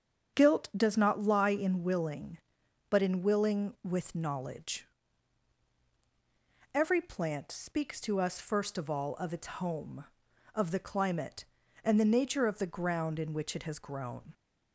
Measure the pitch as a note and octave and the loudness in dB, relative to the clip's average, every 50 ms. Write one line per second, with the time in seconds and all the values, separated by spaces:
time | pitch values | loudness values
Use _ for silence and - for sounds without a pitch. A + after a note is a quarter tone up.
0 | _ _ _ _ _ _ _ - C#4+ D4 D#4+ D#4+ - - - F#3+ A3+ G#3+ G3+ A3 | _ _ _ _ _ _ _ 8 8 8 8 4 -2 -6 0 2 2 2 4 4
1 | G#3 G#3 - - G#3 G#3 G#3+ G3+ G3 G3+ G3+ G3+ G3 F#3+ F#3 F3+ E3+ F3+ F#3 F3 | 4 4 4 2 2 4 4 4 4 2 2 2 0 0 0 0 0 0 0 0
2 | E3 D#3 D3 C#3+ D3 C#3 E3 - _ _ _ _ _ _ _ _ _ _ - F3 | 0 -2 -4 -8 -10 -12 -14 -16 _ _ _ _ _ _ _ _ _ _ 2 4
3 | G3 F#3 F#3 F3+ F3 G3+ G#3 G#3 G#3 G#3+ G#3 G3+ G3+ G3 - _ - F#3 F3+ F3+ | 4 2 0 2 2 2 4 4 2 2 0 0 -2 -4 -6 _ -6 -2 -2 -2
4 | - - - E3+ D#3+ D3+ C#3+ C3+ B2+ D3 - - - - - - - _ _ _ | -2 -4 -6 -4 -4 -2 -4 -4 -6 -8 -10 -10 -8 -8 -8 -8 -10 _ _ _
5 | _ _ _ _ _ _ _ _ _ _ _ _ _ _ _ _ _ _ _ _ | _ _ _ _ _ _ _ _ _ _ _ _ _ _ _ _ _ _ _ _
6 | _ _ _ _ _ _ _ _ _ _ _ _ _ _ - C#4+ D#4 - F#4 E4+ | _ _ _ _ _ _ _ _ _ _ _ _ _ _ 0 0 2 4 2 0
7 | - - - - E3+ D#3 D3 D3 - - - - - - _ G3+ F#3+ - - - | 0 -4 -4 -4 -2 -2 -2 -4 -6 -10 -10 -10 -10 -6 _ -4 -4 -4 -8 -8
8 | - - G#3 G3 F#3 F3+ - - - - G#3+ G3+ G3+ - - G3 D3+ C#3+ D3+ C#3+ | -4 -2 0 0 0 0 -2 -6 -6 -2 -2 -2 -2 -2 -6 -6 -4 -2 -2 -2
9 | C#3+ C#3+ C3+ - F3 D#3+ E3+ E3 - - - - F#3 F3 E3 D3+ - - C3 C3 | -2 -4 -4 -4 -4 -4 -4 -8 -8 -12 -8 -6 -4 -4 -4 -6 -8 -10 -12 -14
10 | D3 - _ _ _ _ _ _ _ - _ A3 G3+ E3 E3 F#3 - - - G3 | -14 -18 _ _ _ _ _ _ _ -8 _ -2 -2 0 -2 -4 -6 -4 -2 -2
11 | G3 F#3+ F3 E3 C3+ - - - - _ _ _ _ _ _ - - A3 G#3+ G#3+ | 0 0 0 -2 -4 -6 -10 -16 -18 _ _ _ _ _ _ -4 0 4 4 6
12 | A3 G#3+ A3+ B3 C#4 C4 - C#4+ B3+ A3 G3+ - G3 E3+ - - F3 F3 E3+ E3 | 6 6 4 4 2 2 0 0 2 0 0 -2 -6 -6 -4 -4 -2 0 0 0
13 | D#3+ D#3+ D#3 D#3 D#3 D#3 D3+ D3+ D3+ - - E3 - E3 D3+ - - - C#3+ C#3 | -2 -2 -2 -4 -4 -4 -4 -4 -4 -4 -6 -6 -6 -6 -8 -8 -8 -8 -8 -8
14 | C3 A#2+ A#2+ A#2+ - D3+ - _ _ _ _ _ _ _ | -6 -8 -10 -12 -14 -18 -20 _ _ _ _ _ _ _